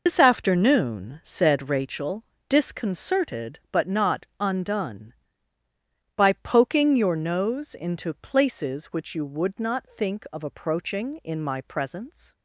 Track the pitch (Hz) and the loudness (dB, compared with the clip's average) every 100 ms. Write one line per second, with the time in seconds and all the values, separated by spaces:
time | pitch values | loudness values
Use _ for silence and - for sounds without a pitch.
0 | 339 - 262 240 - 180 214 285 127 107 | 0 6 6 6 2 4 4 4 0 -4
1 | 101 147 - - 165 143 135 139 135 - | -10 -14 -12 2 4 4 0 -2 -2 -6
2 | 147 208 _ _ _ 285 - - 208 180 | -6 -6 _ _ _ 2 2 -4 -4 -4
3 | - 381 359 117 113 - _ 180 180 202 | 0 0 -2 -6 -8 -12 _ -2 0 0
4 | 196 160 - _ 202 185 180 208 151 104 | 0 -2 -6 _ -2 -2 -2 -4 -4 -8
5 | 110 _ _ _ _ _ _ _ _ _ | -16 _ _ _ _ _ _ _ _ _
6 | _ - 196 196 - 240 247 302 294 269 | _ 2 4 2 4 4 6 4 4 4
7 | 202 160 160 175 202 262 302 - 175 175 | 2 0 0 0 0 -2 -8 -8 -6 -4
8 | 170 - - 269 277 - 139 139 - 165 | -6 -8 -2 2 2 0 -4 -4 -6 -8
9 | - 165 143 143 190 196 226 254 _ - | -6 -6 -6 -2 -4 -2 -4 -4 _ -4
10 | 196 208 - 156 147 - 170 160 - 202 | -4 -4 -10 -10 -10 -6 -2 -2 -2 -6
11 | 247 311 - 160 151 131 - - 135 180 | -6 -8 -6 -4 -2 -4 -4 -4 -4 -6
12 | 262 - - _ | -14 -16 -20 _